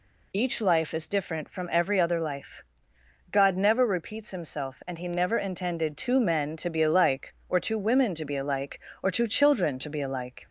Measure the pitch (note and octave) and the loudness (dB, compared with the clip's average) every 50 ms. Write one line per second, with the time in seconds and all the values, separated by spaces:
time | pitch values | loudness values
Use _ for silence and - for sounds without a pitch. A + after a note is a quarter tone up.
0 | _ _ _ _ _ _ - G3 A#3+ B3+ - - A3+ F#3+ E3+ E3 D#3+ - - E3 | _ _ _ _ _ _ -2 -2 -2 -2 -2 0 2 4 4 4 2 0 -2 -4
1 | - - - G3+ F#3 - E3 D#3+ C#3+ - - F#3+ F3+ - C#3+ E3+ E3+ F3+ G3+ F#3+ | -2 0 -2 -2 -2 -2 -6 -6 -6 -8 -8 -8 -6 0 0 0 0 2 2 2
2 | E3+ E3 F3 E3 E3 D3+ C#3+ C#3 - - - - - _ _ _ _ _ _ _ | 2 2 2 -2 -2 -4 -4 -6 -10 -14 -20 -20 -20 _ _ _ _ _ _ _
3 | _ - _ _ _ - - G#3 G3 G3 F#3 F#3 F#3+ G#3 A3+ A#3 B3+ A3+ F#3+ F3 | _ -20 _ _ _ -2 2 4 4 4 4 4 2 2 4 4 2 2 2 -2
4 | - - G#3 A3 - - - F3+ E3 - - D3+ C#3 C3+ C3 - - - F3 D#3 | -4 -6 -10 -8 -8 -6 -6 -4 -4 -4 -4 -4 -4 -6 -8 -10 -10 -10 -8 -6
5 | F3 F3 F3 F3 F3+ F3+ A3+ - - F#3+ F#3 - F3+ F3 E3+ D#3+ D#3+ D#3 D3 - | -4 -4 0 0 0 2 0 -2 -2 -2 -4 -2 -2 -2 0 0 -2 -2 -2 -4
6 | - - B3+ C4+ A#3+ F#3 E3 D#3 C#3+ D3 D#3+ D#3 - F3 D#3+ D#3+ D#3 D#3 D#3 F#3 | 0 2 2 4 4 4 2 2 0 -2 -4 -4 -4 -2 0 2 2 4 4 4
7 | F3 D3 C3+ C3+ - - _ _ _ _ F3 F3+ - - A3 G#3+ F#3+ G#3+ B3+ C4+ | 4 4 2 -2 -6 -20 _ _ _ _ -2 -2 0 0 -4 -2 0 2 2 4
8 | C4 G#3+ E3+ E3 D#3 C#3+ C#3+ C#3 C#3 C#3+ C#3 C3+ C#3 - - - - - - - | 2 2 0 -4 -4 -4 -4 -4 -2 -2 -2 -2 -4 -6 -10 -16 -16 -20 -16 -4
9 | - F#3+ F3 - A#3+ G#3+ - - C#4+ D4 C#4+ A3 F#3 D3+ C3 C3 - D3+ D3 D3 | -2 -2 0 0 0 2 4 4 6 6 6 4 2 0 0 -2 -6 -4 -4 -4
10 | C#3 C3+ C3+ B2+ B2 B2+ _ - - _ | -4 -2 -4 -6 -6 -8 _ -18 -20 _